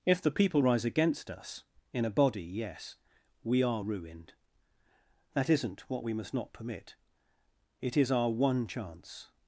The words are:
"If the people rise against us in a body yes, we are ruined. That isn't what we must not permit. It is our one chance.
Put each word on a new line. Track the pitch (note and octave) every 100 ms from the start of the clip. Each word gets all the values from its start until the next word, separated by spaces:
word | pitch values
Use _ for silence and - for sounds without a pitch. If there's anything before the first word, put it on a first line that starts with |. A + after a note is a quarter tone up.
"If | - F3+
the | D#3
people | - G3 D3+
rise | B2+ A#2+
against | A#2 D3+ E3 C#3+ -
us | F2+ - - _ - _
in | B2
a | A2+
body | G#2+ C#3 G#2
yes, | E2+ G2 G#2+ - - - _ _ _ _
we | A#2 B2+
are | B2 A2+
ruined. | G2+ G2+ E2 E2 E2 _ _ _ _ _ _ _ _ _ _
That | C#3 C3+
isn't | D3+ G#2+ F2+ -
what | B2+
we | A#2
must | A2 G#2
not | C3 -
permit. | - A2+ G2+ - - _ _ _ _ _ _ _ _
It | C3 D3
is | B2+
our | B2+ A#2+
one | A2+ C3+ B2+ A2+
chance. | B2+ F#2 E2+ - - - _